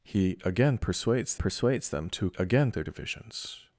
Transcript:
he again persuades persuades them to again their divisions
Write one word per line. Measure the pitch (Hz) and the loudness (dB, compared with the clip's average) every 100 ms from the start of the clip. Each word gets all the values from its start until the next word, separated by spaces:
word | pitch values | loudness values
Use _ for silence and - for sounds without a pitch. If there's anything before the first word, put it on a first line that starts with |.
he | - 104 92 90 | -2 2 2 2
again | 95 92 143 120 | -2 4 4 4
persuades | - 90 - 123 - | 0 0 0 0 0
persuades | - 98 - 120 127 - | -2 -2 2 2 2 -2
them | 73 82 | -4 -4
to | - 92 - | -2 -2 0
again | 92 123 135 | 2 4 4
their | 82 | 0
divisions | 78 - - - - - - - - | -4 -6 -8 -8 -10 -12 -12 -14 -18